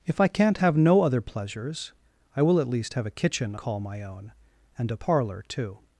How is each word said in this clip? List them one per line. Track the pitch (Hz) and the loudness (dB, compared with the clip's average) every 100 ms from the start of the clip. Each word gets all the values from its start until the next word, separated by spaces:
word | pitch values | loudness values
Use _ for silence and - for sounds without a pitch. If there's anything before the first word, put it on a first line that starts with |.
If | - 160 | -4 2
I | 196 | 2
can't | - 214 196 | 4 2 4
have | 185 | 2
no | 156 156 190 | 6 6 6
other | 165 123 | 4 0
pleasures, | - 110 101 110 127 160 - _ _ _ _ | -4 -10 -8 -10 -10 -10 -14 _ _ _ _
I | - | 0
will | 151 175 | 4 4
at | 127 | 2
least | 123 110 | -2 -2
have | 131 | -6
a | 107 | -6
kitchen | - 170 - 110 104 | -2 -2 0 -6 -6
call | - 104 | -6 -6
my | 101 104 | -6 -10
own, | 101 95 104 _ _ _ _ - | -12 -14 -18 _ _ _ _ -6
and | 120 | -4
a | |
parlor | 113 - 156 113 95 - | -4 0 0 0 -8 -10
too. | - 107 101 _ | -8 -8 -10 _